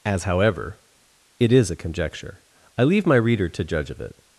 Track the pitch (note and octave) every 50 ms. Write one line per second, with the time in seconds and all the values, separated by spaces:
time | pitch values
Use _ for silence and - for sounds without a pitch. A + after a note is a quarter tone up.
0 | _ G#2+ G2 F#2 - G#2 F2 F2+ G2+ A2 F#2 - G1+ - - _ _ _ _ _
1 | _ _ _ _ _ _ _ _ A#2+ A2+ A#2+ C3 A2+ F2 E2+ - - F2+ D#2 F2
2 | E2 D2+ - - - C2+ F#2+ - _ _ _ _ _ _ _ - B2 D3 F#3+ G#3+
3 | F3+ F3+ C#3 A#2+ A2+ A#2 A#2 G2+ F#2 E2 - - E2+ D2+ E2+ D#2 C#2+ B1+ C2 -
4 | B1 G1+ - _ _ _ _